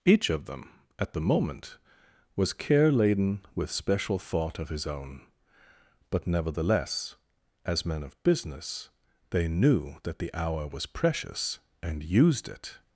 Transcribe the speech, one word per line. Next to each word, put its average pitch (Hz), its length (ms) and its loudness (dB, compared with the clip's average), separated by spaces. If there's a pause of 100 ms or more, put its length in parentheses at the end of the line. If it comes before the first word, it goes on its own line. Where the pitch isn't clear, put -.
Each 208 240 6
of 78 160 -2
them - 360 -12 (160)
at - 160 -2
the 80 80 -2
moment 87 560 -2 (580)
was 95 180 0
care 151 380 4
laden 101 600 2
with 82 160 -4
special - 480 -2
thought 80 400 -4
of 80 120 -6
his 78 180 -6
own, 69 400 -10 (840)
but 92 160 -2
nevertheless, 82 920 0 (500)
as 87 200 -2
men 80 180 -2
of - 200 -16
business, - 680 -2 (400)
they 85 180 0
knew 82 560 2
that - 160 -8
the - 140 -6
hour 80 340 -4
was 71 180 -8
precious - 760 -4 (240)
and 78 200 -4
used 117 460 4
it. - 300 -16 (160)